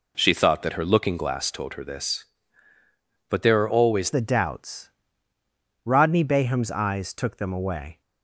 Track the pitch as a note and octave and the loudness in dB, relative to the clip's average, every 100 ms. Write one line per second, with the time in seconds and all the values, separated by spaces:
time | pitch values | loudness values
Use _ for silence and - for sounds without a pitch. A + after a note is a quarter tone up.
0 | _ - - E2+ F2 D2+ E2 F2 E2 G#2+ | _ 0 0 4 4 2 -2 -4 2 2
1 | - F2 D2+ C2+ - - C2+ - C#2 C#2+ | 2 -4 -6 -4 -8 -8 -12 -10 -12 -10
2 | - - - _ _ _ _ _ _ _ | -8 -10 -12 _ _ _ _ _ _ _
3 | _ _ _ G2 A#2+ A2 G#2+ A2+ A#2+ G#2 | _ _ _ 0 4 4 2 2 2 2
4 | F2+ C#3+ A2 B2 E2+ A#1 - - - _ | 0 -2 0 0 0 -6 -14 -18 -20 _
5 | _ _ _ _ _ _ _ _ A#2 C3 | _ _ _ _ _ _ _ _ 2 4
6 | D#3 E3+ C#3+ C#3 B2 B2+ A#2 F#2+ G#2 G2 | 4 4 2 2 2 0 -2 -2 -2 -2
7 | F#2 - A#2+ _ F#2+ F#2 F#2+ E2 C#2+ - | -6 -6 -6 _ -4 -2 -4 -4 -8 -16
8 | _ _ | _ _